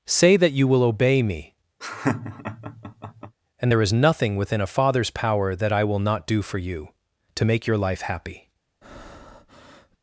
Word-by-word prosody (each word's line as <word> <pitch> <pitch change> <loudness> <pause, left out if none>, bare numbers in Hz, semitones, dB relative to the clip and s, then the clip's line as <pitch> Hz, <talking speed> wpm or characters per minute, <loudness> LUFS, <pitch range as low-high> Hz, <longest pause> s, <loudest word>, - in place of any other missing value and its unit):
Say 175 +3 +6
that 175 -4 +4
you 135 -1 +2
will 130 -1 +4
obey 125 +3 +3
me, 85 -9 -6 2.1
and 125 -1 +1
there 115 -1 +4
is 105 -1 +1
nothing 120 -4 +2
within 100 +1 -3
a - - -2
father's 130 0 0
power 100 -4 -2
that 105 +1 -2
I 105 0 +1
will 105 -1 -2
not 105 +2 -2
do 110 -2 -1
for 100 - -8
you, 90 -4 -9 0.5
to - - -1
make 115 +1 0
your 110 -2 +1
life 95 -2 -3
happy." - - -10
110 Hz, 155 wpm, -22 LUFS, 100-125 Hz, 2.1 s, Say